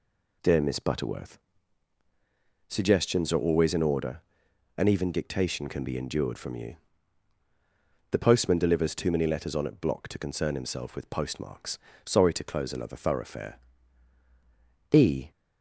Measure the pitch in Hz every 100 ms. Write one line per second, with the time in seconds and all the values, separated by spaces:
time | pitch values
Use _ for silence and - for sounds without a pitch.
0 | _ _ _ _ - 80 71 67 - 64
1 | 57 50 50 - _ _ _ _ _ _
2 | _ _ _ _ _ _ _ - 98 95
3 | - 95 80 80 73 80 80 85 78 69
4 | 64 71 _ _ _ _ _ - 101 98
5 | 90 85 - 95 90 - 71 71 64 64
6 | 64 73 65 58 - 60 57 - _ _
7 | _ _ _ _ _ _ _ _ _ _
8 | _ 104 117 120 - 87 85 82 80 -
9 | 92 85 80 78 76 76 71 52 80 -
10 | - - 73 - 78 71 64 65 62 -
11 | - - 73 - 50 - - - - -
12 | - 107 90 - - 76 65 65 58 64
13 | 80 67 55 55 52 - _ _ _ _
14 | _ _ _ _ _ _ _ _ _ 151
15 | 107 67 64 _ _ _